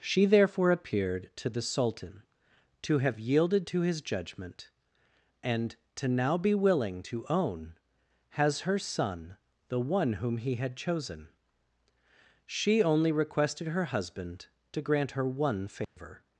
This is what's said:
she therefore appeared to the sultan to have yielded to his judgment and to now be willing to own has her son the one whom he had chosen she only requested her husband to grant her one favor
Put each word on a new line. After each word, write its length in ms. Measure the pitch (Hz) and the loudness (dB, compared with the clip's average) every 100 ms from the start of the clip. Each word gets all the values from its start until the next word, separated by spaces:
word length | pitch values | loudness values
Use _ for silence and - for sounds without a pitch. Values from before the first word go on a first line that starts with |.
she 220 | - - | 0 4
therefore 460 | 202 208 196 - 180 | 8 8 6 6 4
appeared 580 | 175 - 104 95 92 - | 4 2 0 2 -2 -6
to 140 | - 127 | -6 -4
the 120 | 110 | -4
sultan 600 | 117 - 120 - 87 98 _ _ _ _ _ _ | -4 0 0 -2 -14 -16 _ _ _ _ _ _
to 160 | - 147 | 0 2
have 220 | 135 110 | 2 -2
yielded 480 | 113 147 175 202 170 | 2 4 4 2 0
to 140 | 180 | 0
his 200 | 175 160 | 0 -2
judgment 720 | - 98 87 - 90 - - _ _ _ _ _ _ _ | -4 -4 -4 -10 -12 -12 -20 _ _ _ _ _ _ _
and 320 | 127 117 113 - _ | -4 -2 -2 -8 _
to 120 | - 131 | -4 0
now 320 | 127 131 170 | 2 2 2
be 160 | 196 | 2
willing 480 | 208 196 170 107 92 | 2 4 2 0 -4
to 260 | - 117 - | -8 -8 -2
own 420 | 165 151 85 80 - _ _ _ _ _ | 0 0 -4 -10 -16 _ _ _ _ _
has 300 | - 147 147 | 0 0 0
her 160 | 180 196 | -2 -2
son 600 | - - 117 87 82 95 _ _ _ | -2 -2 -2 -4 -10 -16 _ _ _
the 100 | 123 | -4
one 340 | 127 190 139 | 0 0 0
whom 220 | 98 120 117 | 0 -2 -2
he 200 | 131 113 | -2 -4
had 200 | 131 127 | -4 -4
chosen 540 | - 170 139 80 76 _ _ _ _ _ _ _ _ _ _ _ - | -4 -4 -4 -12 -14 _ _ _ _ _ _ _ _ _ _ _ -10
she 360 | - 202 196 | -2 2 4
only 280 | 170 156 160 | 4 4 2
requested 580 | 151 151 - 147 - 160 | 2 0 0 0 -2 -6
her 180 | 170 175 | -4 -2
husband 640 | 110 87 - 87 87 - _ _ | -2 -4 -8 -10 -10 -16 _ _
to 80 | 160 | -8
grant 300 | 143 147 135 | 0 0 0
her 140 | 135 131 | -2 -4
one 400 | 131 147 101 98 | 0 -2 -2 -6
favor 600 | - 85 - 85 - _ | -8 -10 -10 -18 -18 _